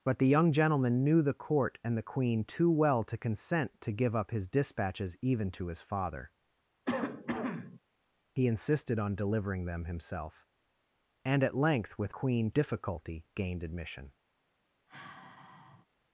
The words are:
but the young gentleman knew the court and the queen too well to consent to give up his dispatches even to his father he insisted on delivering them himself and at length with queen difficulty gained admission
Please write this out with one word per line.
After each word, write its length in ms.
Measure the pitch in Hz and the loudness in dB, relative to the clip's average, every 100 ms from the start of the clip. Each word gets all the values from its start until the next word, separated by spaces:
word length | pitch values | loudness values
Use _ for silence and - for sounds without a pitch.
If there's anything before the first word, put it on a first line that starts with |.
but 160 | - - | 0 4
the 80 | 131 | 6
young 240 | 147 170 | 8 6
gentleman 520 | 147 156 147 127 123 | 6 4 4 4 4
knew 180 | 139 165 | 6 6
the 120 | 143 | 4
court 440 | - - 147 117 - | -2 0 2 2 -2
and 140 | 117 113 | -2 -2
the 60 | |
queen 400 | - 139 123 113 | -2 0 2 2
too 280 | 107 - 170 | -2 0 2
well 320 | 156 151 123 | 4 4 2
to 140 | 107 117 | 0 -4
consent 640 | 120 104 - 170 131 _ | -2 -2 -2 -2 -2 _
to 100 | - | -6
give 240 | 107 123 | 0 0
up 160 | 110 101 | 0 -2
his 160 | 113 92 | -4 0
dispatches 680 | 135 143 - 98 - 95 85 | 0 0 -2 -4 -2 -6 -4
even 300 | 127 123 98 | 0 0 -2
to 160 | - 87 | -4 -8
his 120 | 82 | -8
father 520 | - 101 90 71 62 _ _ _ _ _ - - - - - - - 180 - - _ _ _ _ _ | -6 -4 -4 -6 -12 _ _ _ _ _ -6 -4 -4 -8 -8 -6 -4 -6 -12 -18 _ _ _ _ _
he 100 | - | 0
insisted 540 | 127 110 - 147 - 110 | 0 0 0 -2 0 -2
on 160 | 101 | -2
delivering 500 | 98 101 110 98 92 | -2 0 0 -2 -4
them 200 | 90 85 | -4 -6
himself 600 | 85 85 - 87 78 - _ _ _ _ _ _ _ _ | -6 -8 -6 -8 -8 -14 _ _ _ _ _ _ _ _
and 200 | 131 139 | 0 2
at 100 | 131 | 2
length 420 | 127 151 139 98 - | 2 2 2 -2 -6
with 160 | 104 | -6
queen 400 | - 131 120 110 | -2 0 0 2
difficulty 760 | 147 147 113 - 82 - 80 - - | 0 0 -4 -4 -6 -8 -12 -10 -6
gained 260 | 92 90 | -4 -4
admission 480 | 85 85 78 - 67 _ _ _ _ _ _ _ _ - - - - - - - - - _ _ _ | -6 -8 -8 -12 -16 _ _ _ _ _ _ _ _ -20 -18 -18 -20 -20 -20 -20 -20 -20 _ _ _